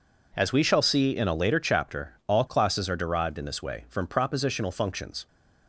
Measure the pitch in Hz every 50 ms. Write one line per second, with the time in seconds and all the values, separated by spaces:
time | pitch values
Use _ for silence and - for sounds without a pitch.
0 | _ _ _ _ _ _ - 104 98 - - 139 156 - - 156 139 - - 143
1 | 135 135 120 - 113 92 80 80 87 104 139 165 - - 110 80 71 - - 73
2 | 71 - - _ _ - 104 113 123 - - - 107 98 - - 98 95 90 85
3 | 87 82 85 85 82 82 73 - 71 73 71 - - 69 60 55 - - - 104
4 | 92 - - 131 127 135 151 131 135 135 - - 107 92 - - 110 95 87 -
5 | - - - - - _ _ _ _ _ _ _ _